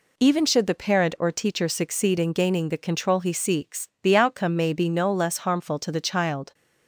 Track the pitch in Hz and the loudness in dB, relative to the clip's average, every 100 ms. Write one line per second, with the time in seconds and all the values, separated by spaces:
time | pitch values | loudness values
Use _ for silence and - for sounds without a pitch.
0 | _ _ 262 294 311 247 196 180 - 196 | _ _ 4 4 2 2 0 -4 0 2
1 | 170 - 170 - 208 - 170 - 170 - | 2 0 -4 -2 -4 -2 -4 -2 -4 0
2 | 202 175 165 165 180 185 160 156 - 165 | 0 2 0 0 0 0 -2 -4 -4 -4
3 | - 185 180 165 - 165 - - - _ | 0 0 0 -4 -2 -2 -4 -12 -14 _
4 | 190 196 247 - 175 170 165 156 170 170 | 4 4 4 0 -2 0 0 0 0 0
5 | 190 190 170 - 190 175 - 151 - 160 | 0 0 -2 -2 -2 -4 -4 -6 -4 -4
6 | - 185 170 143 135 _ _ _ | -2 -2 -2 -4 -10 _ _ _